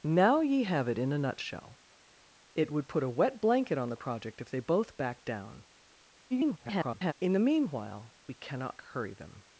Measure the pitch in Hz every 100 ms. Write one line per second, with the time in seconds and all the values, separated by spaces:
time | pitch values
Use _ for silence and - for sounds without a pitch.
0 | 151 165 196 294 302 269 214 160 120 113
1 | 131 147 135 - - - - - - -
2 | - - - - - - 151 147 139 160
3 | 131 120 233 262 214 254 262 143 123 117
4 | 139 117 113 - - 131 120 180 226 -
5 | 131 123 - 107 98 110 - - - -
6 | - - - 254 302 185 - 202 135 113
7 | 180 - 185 190 240 311 240 135 104 104
8 | 113 - - 131 - 131 131 - - 131
9 | 107 101 78 101 -